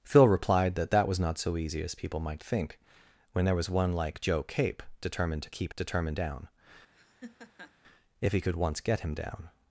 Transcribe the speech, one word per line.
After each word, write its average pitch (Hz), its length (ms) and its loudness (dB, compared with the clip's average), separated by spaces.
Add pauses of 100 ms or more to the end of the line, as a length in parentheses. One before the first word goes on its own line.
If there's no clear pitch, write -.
Phil 139 240 10
replied 92 480 4
that 82 160 -2
that 104 160 6
was 92 120 0
not 82 180 0
so 85 200 -2
easy 80 260 -4
as 82 120 -8
people 80 240 -6
might 78 220 -6
think, - 380 -4 (540)
when 90 120 2
there 95 100 4
was 87 140 -2
one 90 240 2
like 80 280 -4
Joe 82 200 0
Cape - 400 -4 (180)
determined 82 440 -2
to - 60 -14
keep - 240 -6
determined 82 440 -4
down, 76 360 -6 (1700)
if 98 120 0
he 98 80 0
could 85 160 -2
once 82 240 -2
get 110 200 -2
him 80 120 -6
down. 82 360 -10 (220)